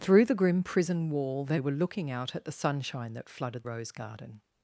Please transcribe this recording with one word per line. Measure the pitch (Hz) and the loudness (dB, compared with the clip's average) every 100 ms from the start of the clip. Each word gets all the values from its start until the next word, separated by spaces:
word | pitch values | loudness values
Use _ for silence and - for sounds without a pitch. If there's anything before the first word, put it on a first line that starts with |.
Through | - 196 | 8 8
the | 233 | 8
grim | 214 185 180 | 4 4 4
prison | 180 196 170 170 160 | 2 2 2 0 0
wall | 147 135 135 | -2 -2 -4
they | 139 147 | 0 0
were | 139 | 0
looking | 143 175 - 147 | 0 -2 -2 -6
out | 123 127 | -4 -6
at | 170 | -8
the | - | -10
sunshine | - 151 143 127 135 117 | -2 -2 -2 -4 -6 -8
that | 117 - | -10 -14
flooded | - 127 120 | -8 -8 -8
rose | 120 117 113 | -8 -8 -10
garden. | - 110 107 120 110 _ _ | -10 -12 -12 -14 -16 _ _